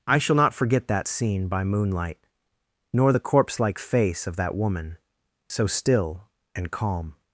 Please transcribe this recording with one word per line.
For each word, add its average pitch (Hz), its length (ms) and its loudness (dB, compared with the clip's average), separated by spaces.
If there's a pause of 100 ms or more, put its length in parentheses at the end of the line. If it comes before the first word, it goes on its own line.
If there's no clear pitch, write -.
I 135 100 4
shall 151 180 2
not 147 180 4
forget 123 340 0
that 101 200 0
scene 98 400 -2
by 95 160 -2
moonlight, 95 540 0 (760)
nor 131 200 4
the 127 80 2
corpse - 400 0
like 107 180 0
face 104 480 0
of 85 120 -6
that 90 180 -4
woman, 87 420 -4 (500)
so 107 200 -2
still 92 560 0 (320)
and 90 160 -6
calm. 87 440 -4 (180)